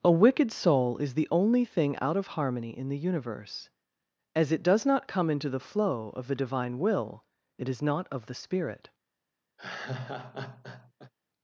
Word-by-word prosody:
A 175 - +8
wicked 230 - +7
soul 130 - +3
is 145 -3 -3
the 155 +3 +1
only 215 +9 +5
thing 155 - 0
out 150 +8 +1
of 195 0 -3
harmony 125 -6 -3
in 135 +1 -7
the 140 - -2
universe. 130 - -5 0.7
As 160 -1 +3
it 160 - +1
does 190 +5 +5
not 275 -1 +3
come 180 -4 0
into 145 -1 0
the 130 -1 -3
flow 135 - -1
of 130 -1 -8
the 140 - -1
Divine 125 -2 -3
Will 205 +4 -1 0.4
it 125 - -5
is 130 +1 -4
not 150 +4 0
of 130 -5 -7
the 125 - -10
Spirit. 175 +5 -5
145 Hz, 165 wpm, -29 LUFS, 130-185 Hz, 0.7 s, A